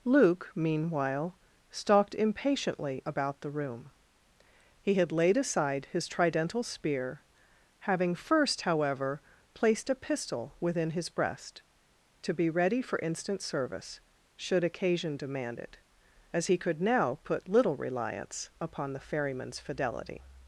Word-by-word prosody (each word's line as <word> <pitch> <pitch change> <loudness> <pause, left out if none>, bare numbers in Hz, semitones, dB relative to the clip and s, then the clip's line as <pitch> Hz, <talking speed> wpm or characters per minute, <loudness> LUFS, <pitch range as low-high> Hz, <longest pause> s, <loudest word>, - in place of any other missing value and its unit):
Luke, 245 -9 +6
meanwhile, 155 0 -1 0.3
stalked 205 -1 +4
impatiently 215 - 0
about 140 -2 -3
the 150 - -6
room. 140 -3 -6 0.9
He 200 - +2
had 175 -4 +3
laid 165 +6 +5
aside 140 - +1
his 175 -3 -2
tridental 170 +6 +1
spear, 140 - -4 0.6
having 180 -2 +1
first, 300 - +3
however, 140 -4 0 0.3
placed 225 +2 +2
a 265 - +2
pistol 205 - -4
within 170 -2 0
his 170 0 -3
breast - - -4 0.6
to 190 - -1
be 170 -1 +2
ready 180 +9 +3
for 250 - -2
instant 165 +4 -3
service, 135 -10 -4 0.4
should 180 -2 +1
occasion 170 -3 0
demand 135 -5 -6
it, - - -13 0.5
as 170 -1 0
he 185 -2 +4
could 170 -1 -2
now 200 - +3
put - - -3
little 235 +7 +5
reliance - - -5
upon 150 -4 -5
the 135 - -8
ferryman's 140 -4 -4
fidelity. - - -5
165 Hz, 130 wpm, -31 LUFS, 145-190 Hz, 0.9 s, Luke